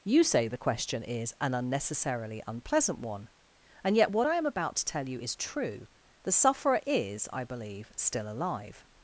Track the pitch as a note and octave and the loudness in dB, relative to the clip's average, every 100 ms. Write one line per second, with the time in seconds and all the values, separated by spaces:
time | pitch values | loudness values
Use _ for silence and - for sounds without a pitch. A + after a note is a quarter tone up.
0 | G3 C#4+ E4 B2+ A2+ B2 - A#2 - A#2 | 6 6 6 4 2 0 0 0 -2 -4
1 | A#2 A#2 A#2 - C#3+ B2+ B2 C3+ - C#3+ | -2 -4 -4 -2 0 0 0 -2 -2 -4
2 | D3 B2 A2 A2 - A#2 - D4+ A#3 B2+ | -2 -2 -4 -8 -8 -8 0 2 2 0
3 | A2+ G2+ A2+ _ _ _ _ - G3 G#3+ | -6 -8 -10 _ _ _ _ -4 2 6
4 | G#3 G#3 C#4+ E4+ D4+ - D#3+ - - D#3 | 6 4 2 2 0 -2 -4 -4 -4 -4
5 | C3+ B2+ A#2 - - D4 F#3+ G#2 G2+ _ | -4 -6 -6 -6 -6 -4 -4 -6 -14 _
6 | _ _ - - C4+ C4+ C#4+ B3+ - C4+ | _ _ 0 4 4 4 2 2 2 0
7 | G2+ G#2 - B2 B2+ B2 G#2+ G2+ G#2+ - | 0 -6 -6 -6 -6 -8 -8 -10 -10 -6
8 | - A#2 G#2+ A2 F3+ C3 A#2 - - _ | -4 -2 -4 -4 -4 -4 -8 -18 -20 _